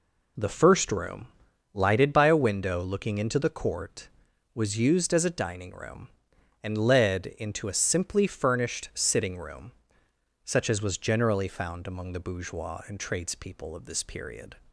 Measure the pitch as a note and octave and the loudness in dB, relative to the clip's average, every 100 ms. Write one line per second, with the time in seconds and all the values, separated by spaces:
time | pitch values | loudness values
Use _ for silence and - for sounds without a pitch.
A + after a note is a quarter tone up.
0 | _ _ _ - G#2 - E3 F#3+ - G2+ | _ _ _ -6 -6 6 6 6 2 -4
1 | F2+ G2+ A2+ _ _ _ _ G2+ F#2+ A2 | -4 -10 -14 _ _ _ _ 0 4 6
2 | C#3+ D3 D3 D#3+ A#2+ G2 F#2 F2+ F#2 G2 | 6 6 6 6 4 0 -2 -2 -2 -4
3 | A2+ G#2 A2 C#3+ - - A2 E2+ E2+ - | -4 -2 0 0 0 -2 -2 -2 -8 -14
4 | - _ _ _ _ - G#2+ G#2 B2 F3+ | -20 _ _ _ _ -4 -2 2 4 4
5 | E3+ E3+ F3 - F2+ F2+ F2+ F#2+ - - | 4 2 0 -2 -6 -6 -14 -14 -14 -14
6 | - _ _ _ _ _ A2 G#2+ A2 C3 | -18 _ _ _ _ _ -4 2 6 6
7 | G#2 F#2+ - - A2 - G#2 - - E3 | 6 2 -4 -8 -8 -6 -4 -2 2 0
8 | F#3+ G#3 G3+ - C3+ B2 A#2+ - - - | 2 2 0 2 0 2 0 -4 -10 -2
9 | - A#2+ G2+ F2+ D2+ C#2 A#2+ _ _ _ | 0 2 0 -6 -12 -14 -16 _ _ _
10 | _ _ _ _ - C3 - G#2+ G#2 F#2 | _ _ _ _ 0 0 2 0 0 -2
11 | - A2 A#2 G2+ F#2+ - F2 E2+ F2+ F2+ | 0 2 4 2 -2 -4 -6 -6 -10 -10
12 | F2+ F2 F2+ F2+ F2+ E2 E2 F2 - G2+ | -8 -8 -6 -8 -8 -8 -8 -10 -12 -12
13 | - F#2+ E2+ - - - E2 E2+ E2+ - | -6 -6 -6 -10 -12 -12 -12 -12 -8 -8
14 | - - - A#1 - - _ | -8 -10 -12 -12 -18 -20 _